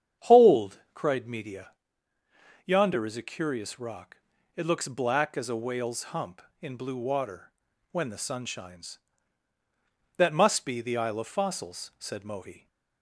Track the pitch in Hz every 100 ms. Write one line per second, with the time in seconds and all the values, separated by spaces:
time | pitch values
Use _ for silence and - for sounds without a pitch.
0 | _ _ - 240 233 127 101 - _ -
1 | 156 131 113 117 107 95 95 _ _ _
2 | _ _ _ _ - - - 185 202 131
3 | 110 113 - - 156 123 101 - 117 98
4 | - - _ _ _ - 165 165 - 127
5 | 123 135 151 147 120 117 120 123 120 120
6 | - 165 107 87 - _ 151 123 127 127
7 | 123 139 123 87 - _ _ _ _ 175
8 | 143 101 - 127 120 - 92 90 - -
9 | _ _ _ _ _ _ _ _ _ _
10 | _ - 175 151 214 - - 120 113 120
11 | 113 107 113 - 196 - 87 90 - _
12 | - 104 104 101 90 95 _ _ _ _